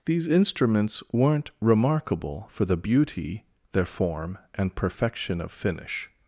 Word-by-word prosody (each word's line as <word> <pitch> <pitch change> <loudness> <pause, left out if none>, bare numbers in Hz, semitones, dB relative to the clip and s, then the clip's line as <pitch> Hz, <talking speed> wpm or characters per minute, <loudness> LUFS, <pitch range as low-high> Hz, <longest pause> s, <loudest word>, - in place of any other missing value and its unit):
These 165 0 +1
instruments 135 - +3
weren't 145 +5 +3
remarkable 115 - +1
for - - -1
the 90 -1 +1
beauty 105 - 0 0.3
their 95 -2 +2
form, 85 0 -4 0.2
and 95 -2 -2
perfection 95 -1 -2
of - - -7
finish. - - -5
110 Hz, 125 wpm, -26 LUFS, 90-145 Hz, 0.3 s, instruments